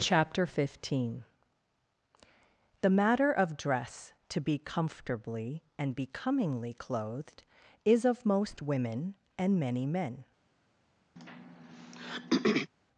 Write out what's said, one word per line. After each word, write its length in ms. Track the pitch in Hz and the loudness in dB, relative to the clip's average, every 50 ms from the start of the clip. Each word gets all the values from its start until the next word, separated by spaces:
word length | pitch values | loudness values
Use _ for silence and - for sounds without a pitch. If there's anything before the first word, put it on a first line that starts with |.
| - | 2
CHAPTER 440 | - 185 160 156 - - - 180 | 4 4 4 4 2 0 -2 -2
fifteen 760 | - - - 143 139 - - - - 151 135 123 117 120 123 113 _ _ _ _ _ _ _ _ _ _ _ _ _ _ _ _ _ _ _ - _ _ _ _ _ _ _ _ _ _ _ | 0 2 0 0 0 -2 -12 -6 -2 -2 -2 -2 -2 -6 -8 -12 _ _ _ _ _ _ _ _ _ _ _ _ _ _ _ _ _ _ _ -20 _ _ _ _ _ _ _ _ _ _ _
THE 80 | - 190 | 4 4
MATTER 420 | 190 196 202 214 240 247 277 285 | 6 6 6 6 4 4 4 2
OF 240 | - - 190 170 156 | 4 2 2 0 -2
DRESS 580 | - - 147 135 123 123 - - - - - _ _ _ _ | -4 0 0 0 0 -2 -6 -12 -18 -20 -20 _ _ _ _
TO 120 | - 170 | -4 -2
be 160 | 139 156 151 | 0 0 -2
comfortably 1040 | 143 _ - - 175 165 156 - - - - 127 110 107 117 113 113 113 117 147 160 _ _ _ | -2 _ -4 -2 -2 -2 -2 -4 -8 -6 -6 -6 -6 -6 -8 -6 -6 -6 -6 -8 -10 _ _ _
and 180 | - 143 139 120 | -4 -4 -4 -2
becomingly 800 | - 131 - - - - 262 277 277 220 156 131 117 117 120 117 | -4 -6 -8 -8 -6 -4 -2 0 0 0 0 -2 -2 -4 -6 -8
clothed 680 | _ - - 127 113 107 107 117 131 156 - _ - _ _ _ - - - - _ _ | _ -6 -4 -4 -4 -2 -4 -6 -8 -10 -12 _ -20 _ _ _ -20 -20 -20 -20 _ _
is 180 | 214 233 233 220 | 4 4 6 6
of 220 | 254 240 - - | 2 0 2 0
most 400 | 214 196 196 208 - - - | 2 2 2 0 -2 -6 -8
women 540 | 147 143 143 131 123 117 110 120 165 190 196 _ _ _ _ - | -4 -2 0 0 0 -2 -2 -4 -6 -6 -8 _ _ _ _ -2
and 180 | 185 190 202 180 | 0 2 2 2
many 300 | 147 123 123 123 131 139 | 2 0 0 -2 -2 -2
men. 380 | 160 185 175 120 123 139 - _ _ _ _ _ _ _ _ _ _ _ _ _ _ _ _ _ _ - - - - - - - - - - - - - - - - - - - - - - - - - - 110 - - - - _ _ _ _ _ | -2 -2 -4 -4 -8 -12 -16 _ _ _ _ _ _ _ _ _ _ _ _ _ _ _ _ _ _ -20 -20 -18 -18 -18 -20 -20 -20 -20 -20 -20 -20 -20 -20 -20 -18 -16 -14 -12 -12 -12 0 2 2 4 4 4 2 2 0 -2 _ _ _ _ _